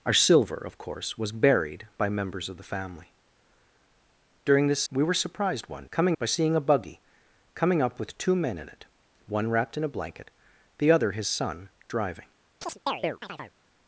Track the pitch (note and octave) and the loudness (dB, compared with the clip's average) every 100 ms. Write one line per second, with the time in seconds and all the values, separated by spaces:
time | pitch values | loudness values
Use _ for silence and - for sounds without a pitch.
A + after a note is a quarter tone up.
0 | - A#2 - E3 G2+ E2 - - - - | 2 2 6 6 6 -4 -8 -10 -10 -8
1 | - - G#2+ A2 C#3 A2+ D#2 - - - | -10 -6 -6 2 4 4 0 -8 -16 -4
2 | G#2 G#2 F#2+ F#2 F2 F#2 - G2 F#2+ E2+ | -2 -2 -4 -6 -10 -12 -10 -8 -8 -14
3 | - _ _ _ _ _ _ _ _ _ | -18 _ _ _ _ _ _ _ _ _
4 | _ _ _ _ - C#3 C#3+ C#3+ - C3 | _ _ _ _ 4 4 4 0 -2 0
5 | D#3+ F3+ F3 - G3 C3 - - - - | 0 0 -4 -4 -4 -4 -8 -12 -6 0
6 | F#3 E3 A#2 - D#3+ D#3+ C#3+ C#3+ - - | 2 2 -2 0 2 2 4 2 2 -18
7 | _ _ _ _ _ - E3+ F3 B2 - | _ _ _ _ _ -2 2 4 0 -2
8 | G#2+ - - F#3 D3 E2+ D2+ - - _ | -10 -4 0 0 0 -4 -10 -18 -20 _
9 | _ _ - G#2 A2+ A2+ A#2+ D3+ D3+ G#2 | _ _ -4 -2 2 0 0 -4 -4 -4
10 | E2 - - _ _ _ _ - D3 E3 | -8 -10 -20 _ _ _ _ 2 6 6
11 | A2 G2+ G#2 - G2+ D#2+ G2 _ - A#2 | 4 0 -4 -4 -4 -6 -14 _ -6 -4
12 | G2 D#2+ - _ _ _ F4+ - C#4+ D3+ | -4 -6 -16 _ _ _ -12 -6 -6 -2
13 | E3 B2 D#4 E3+ A#2 _ _ _ | -4 -6 -12 -12 -14 _ _ _